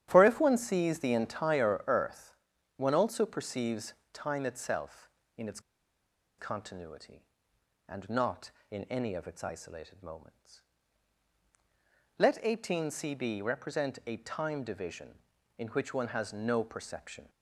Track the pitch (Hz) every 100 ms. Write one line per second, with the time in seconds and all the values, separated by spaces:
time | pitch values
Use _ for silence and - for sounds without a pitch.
0 | - 180 202 233 311 240 - 185 170 160
1 | 131 117 113 - 160 151 110 98 - 113
2 | 69 - - _ _ _ _ - 135 151
3 | 220 - 208 - - 127 117 110 - -
4 | _ - 147 143 131 127 - 92 71 -
5 | - _ _ - 110 98 _ _ _ _
6 | _ _ _ _ - 107 104 92 82 73
7 | - 71 _ _ _ _ _ _ - 98
8 | 95 117 120 90 - _ _ 104 101 127
9 | 117 90 85 - 92 82 - 82 78 95
10 | 85 80 - _ _ - _ _ _ _
11 | _ _ _ _ _ _ _ _ _ _
12 | _ - 214 294 226 226 - 170 156 147
13 | 156 139 123 104 104 139 - 151 143 -
14 | - 113 - - 156 147 117 92 90 -
15 | 67 - _ _ _ - 113 143 131 135
16 | 120 117 107 104 110 117 110 98 - 82
17 | - - 71 _